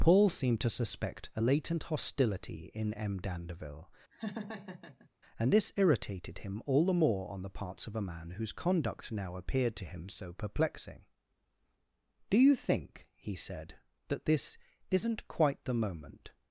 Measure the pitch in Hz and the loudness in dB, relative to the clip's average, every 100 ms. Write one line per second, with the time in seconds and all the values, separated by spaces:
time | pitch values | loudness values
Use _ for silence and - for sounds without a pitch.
0 | 160 190 208 - 127 117 117 - 117 - | 8 8 6 4 2 2 0 0 -2 -2
1 | 98 - - - 113 147 - 165 - 156 | -4 -6 -8 0 2 2 0 -4 -2 -2
2 | - - 120 95 - 82 85 110 107 107 | -2 2 2 2 -6 -8 -8 -4 -4 -2
3 | 107 98 95 87 85 85 73 73 82 - | -4 -4 -4 -6 -8 -8 -10 -12 -16 -20
4 | _ _ 220 226 - 214 - - - - | _ _ -8 -6 -8 -10 -12 -16 -18 -20
5 | - _ _ - 117 208 - - 190 123 | -20 _ _ -2 2 4 2 2 4 4
6 | - 95 - 92 98 101 - 135 180 180 | 0 -6 -8 -8 -6 -6 2 4 4 4
7 | 151 98 92 98 95 - 92 95 - 107 | 4 2 -2 -6 -8 -6 -6 -4 -4 -4
8 | 98 82 85 87 113 - 170 185 113 - | -4 -6 -10 -4 -4 -2 0 0 0 -6
9 | - 107 95 90 - 131 123 - 82 85 | -6 -6 -4 -6 0 2 0 -2 -8 -8
10 | 90 - 92 85 104 - 156 - - - | -6 -6 -6 -6 -4 0 0 -2 -10 -10
11 | - _ _ _ _ _ _ _ _ _ | -18 _ _ _ _ _ _ _ _ _
12 | _ _ - 214 269 269 - 113 69 - | _ _ 0 6 6 6 2 0 -2 -18
13 | - _ - 92 - 85 80 - _ _ | -20 _ -6 -4 -4 -4 -10 -18 _ _
14 | _ 143 - 156 - - _ _ - 185 | _ -4 2 2 0 -6 _ _ -2 -2
15 | 226 220 - - 151 143 - 120 107 82 | 0 -4 -6 2 2 2 -2 0 0 -4
16 | 71 - - _ _ | -10 -16 -20 _ _